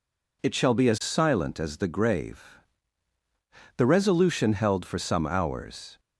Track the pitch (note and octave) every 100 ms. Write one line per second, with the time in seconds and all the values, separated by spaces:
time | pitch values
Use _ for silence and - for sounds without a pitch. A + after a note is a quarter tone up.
0 | _ _ _ _ C3+ - C#3 A2+ B2+ G#2+
1 | - - D#3+ A#2 C#2 - D#2+ D2+ F#2+ D#2
2 | A2+ F2+ A1 A1 - - _ _ _ _
3 | _ _ _ _ _ - - - B2 F3+
4 | G3+ E3+ F3+ - A2+ G#2 G#2+ F#2+ F2 F#2
5 | - F2+ D2+ F#2 D#2+ B1+ A1 - - -
6 | _